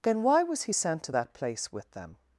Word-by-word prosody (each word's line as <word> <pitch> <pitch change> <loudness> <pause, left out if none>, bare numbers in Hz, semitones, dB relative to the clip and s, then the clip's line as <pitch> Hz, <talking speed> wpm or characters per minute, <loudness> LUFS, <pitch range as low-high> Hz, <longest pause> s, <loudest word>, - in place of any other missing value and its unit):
Then 225 -1 +2
why 295 +6 +6
was 325 -5 -2
he 210 - -4
sent 165 -5 0
to - - -8
that 120 -3 -1
place 115 -2 -5
with 105 - -12
them? 85 -4 -15
165 Hz, 250 wpm, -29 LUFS, -, -, why